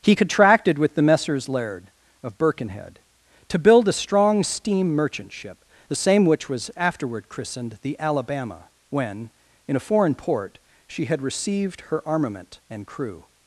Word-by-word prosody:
He 210 - +6
contracted 205 -4 +5
with 150 0 0
the 155 - +2
Messrs. 150 -3 +2
Laird, 105 -7 -6 0.3
of 120 -6 -12
Birkenhead, 120 -10 -3 0.5
to 190 - -1
build 220 +5 +7
a - - +4
strong 200 +3 +2
steam 190 -3 -1
merchant 150 -1 -3
ship - - -15 0.2
the - - -5
same 195 0 +4
which 155 -3 +1
was 120 -5 -5
afterward 145 - -4
christened 115 -4 -10
"The 140 +2 -6
Alabama" 140 -6 -5 0.2
when, 115 -5 -5 0.4
in 140 - -1
a - - 0
foreign 200 -5 +1
port, - - -5 0.3
she - - -6
had 155 -4 -2
received 195 +7 -4
her 155 0 -6
armament 120 - -4
and 105 -3 -13
crew. - - -11
150 Hz, 155 wpm, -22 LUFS, 125-190 Hz, 0.5 s, build